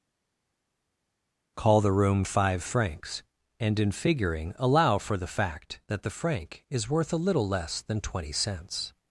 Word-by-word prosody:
Call 105 0 +6
the 105 -2 +3
room 100 0 +4
five 95 -1 +1
francs, 115 -10 -2 0.4
and 105 -1 +1
in 105 -2 +2
figuring 90 - -1
allow 130 -2 +5
for 105 +1 -3
the 90 -1 -7
fact - - -4
that - - -4
the - - -4
franc 145 - -5
is 125 -3 -2
worth 160 +1 0
a 170 0 0
little 185 - +2
less 95 -4 -3
than 110 -1 -4
twenty 85 -7 -7
cents. 90 +4 -2
105 Hz, 150 wpm, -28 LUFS, 95-125 Hz, 0.4 s, Call